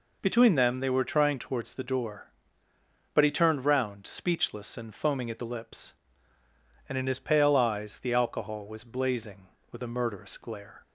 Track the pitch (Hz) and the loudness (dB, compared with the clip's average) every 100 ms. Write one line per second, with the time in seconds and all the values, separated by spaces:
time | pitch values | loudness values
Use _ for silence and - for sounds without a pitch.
0 | _ _ 190 226 247 147 123 127 131 131 | _ _ 0 6 6 6 4 2 0 0
1 | 127 151 147 139 - 127 113 - 127 131 | 2 2 2 0 -4 -4 -4 -8 -4 -2
2 | 117 104 - _ _ _ _ _ _ _ | -2 -8 -18 _ _ _ _ _ _ _
3 | _ - 147 143 165 147 135 143 107 101 | _ 2 4 4 2 4 2 2 2 -6
4 | - - 180 170 - 104 104 - 113 - | -8 -4 -2 0 -2 -2 -6 -6 -8 -2
5 | 151 135 120 113 117 120 - - - _ | -2 0 -4 -6 -6 -6 -8 -10 -10 _
6 | _ _ _ _ _ _ _ _ - 131 | _ _ _ _ _ _ _ _ -8 -4
7 | 131 127 - 151 147 139 120 104 107 - | -2 -2 2 4 4 4 2 0 -6 -6
8 | 123 120 120 - 101 107 104 110 117 123 | 0 0 0 -4 -6 -8 -8 -12 -8 -2
9 | 131 123 107 98 92 _ _ 120 120 120 | -2 -2 -6 -14 -20 _ _ -10 -6 -2
10 | 120 98 101 - - 104 101 - _ | -2 -4 -8 -8 -6 -10 -10 -20 _